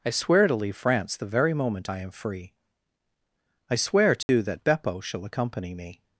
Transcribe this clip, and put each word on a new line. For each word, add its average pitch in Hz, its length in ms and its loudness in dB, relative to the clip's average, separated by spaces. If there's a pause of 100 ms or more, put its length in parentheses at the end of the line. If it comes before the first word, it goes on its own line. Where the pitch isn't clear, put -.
"I 123 60 0
swear 185 380 4
to 143 80 2
leave 101 200 -2
France 117 440 0
the 110 80 -8
very 127 260 2
moment 117 400 -2
I 95 100 -4
am 92 120 -8
free! 92 420 -10 (1120)
I 123 60 0
swear, 196 400 4
too, 120 300 2
that 92 220 -6
Beppo 104 360 0
shall 95 240 -8
accompany 101 500 -4
me!" 87 280 -14 (180)